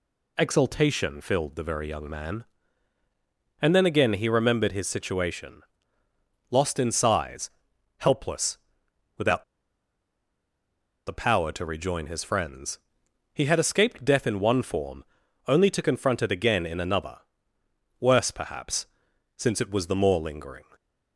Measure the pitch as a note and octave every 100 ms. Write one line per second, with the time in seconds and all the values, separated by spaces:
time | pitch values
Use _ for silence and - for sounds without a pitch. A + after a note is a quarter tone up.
0 | _ _ _ - D#3 E3 C3 - D3+ -
1 | D2+ C#2+ - F#2+ D#2 D2 D#2+ D2+ D2+ D2+
2 | D2+ D2+ D2+ A2 - _ _ _ _ _
3 | _ _ _ _ _ _ D3+ F#3 F#3 D3+
4 | B2 G2 A2+ A2+ A#2 A#2 G#2 F#2+ F#2 G2+
5 | - F#2 F2 - C2 - _ _ _ _
6 | _ _ _ _ _ B2 C#3+ - A#2+ -
7 | A#2+ G2 C2+ - - _ _ _ _ _
8 | C#3 C3 - D2 - - _ _ _ _
9 | _ - G#2 G#2 _ _ _ _ _ _
10 | _ _ _ _ _ _ _ _ _ _
11 | - F2+ B2 G#2+ D#2 D2+ E2 D#2+ F2+ F2
12 | D2+ E2+ - G2+ D#2+ C2 D2 - _ _
13 | _ _ _ - C#3 E3 - - A#3 -
14 | B2 C#3 B2+ G2+ G#2 B2+ - D#2+ C#2 C2+
15 | - _ _ _ - D3 G3 - D#3+ B2+
16 | C3+ A#2+ G#2+ F#2+ A#2 G2+ E2+ E2+ F2+ G2
17 | C2 A#1 _ _ _ _ _ _ _ _
18 | B2 B2+ - - E2+ B1+ - - - _
19 | _ _ _ - A#2+ G#2 G2 G2+ E2+ F#2+
20 | G2 F2+ D#2 D2 C2+ C2 _ _ _ _
21 | _